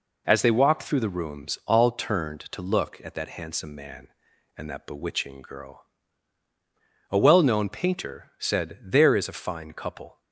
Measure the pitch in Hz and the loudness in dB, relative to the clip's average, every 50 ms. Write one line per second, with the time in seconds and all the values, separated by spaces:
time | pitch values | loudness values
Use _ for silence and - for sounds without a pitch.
0 | _ _ _ _ _ - 107 107 - 120 110 117 135 143 156 - - - 151 135 | _ _ _ _ _ 2 2 4 6 4 4 6 4 4 2 0 -2 -2 0 0
1 | 113 104 87 90 85 78 73 73 69 - - - _ - 113 113 120 123 117 - | 0 0 -2 -4 -4 -4 -6 -10 -10 -10 -12 -10 _ 2 4 6 6 4 2 -2
2 | - - 107 90 80 76 76 76 - - - - 90 92 104 104 82 - - - | -4 -2 0 0 0 -2 -6 -10 -12 -12 -10 -8 -4 0 0 0 0 -2 -8 -14
3 | - - _ 80 78 - - - 85 80 78 - - 78 73 73 71 71 65 62 | -14 -10 _ -8 -8 -8 -10 -12 -10 -8 -8 -8 -8 -10 -12 -12 -12 -12 -14 -16
4 | 58 _ _ _ _ _ _ _ _ _ _ - 78 76 71 - _ - 73 71 | -18 _ _ _ _ _ _ _ _ _ _ -12 -10 -10 -10 -10 _ -12 -10 -6
5 | 78 85 - - - 69 67 67 64 - 69 69 69 67 69 - _ _ _ _ | -6 -6 -4 -6 -8 -8 -12 -16 -14 -14 -12 -12 -12 -14 -16 -20 _ _ _ _
6 | _ _ _ _ _ _ _ _ _ _ _ _ _ _ _ _ _ _ _ _ | _ _ _ _ _ _ _ _ _ _ _ _ _ _ _ _ _ _ _ _
7 | _ _ 95 101 113 143 165 185 160 131 110 107 104 98 - - - 185 180 180 | _ _ 0 4 6 8 8 8 6 4 4 2 0 -2 -4 -2 -2 -2 -2 -2
8 | - 69 69 69 - _ _ _ - - 107 92 85 78 98 - 117 95 104 139 | -6 -10 -10 -12 -16 _ _ _ -4 -2 -2 -2 -2 -4 -10 -16 -8 2 4 6
9 | 156 147 123 104 92 - 87 - - 98 85 82 80 78 - - - 90 - - | 6 6 4 2 0 -4 -10 -8 -6 -6 -6 -6 -10 -12 -14 -8 -8 -8 -8 -8
10 | 69 71 _ _ _ _ | -18 -18 _ _ _ _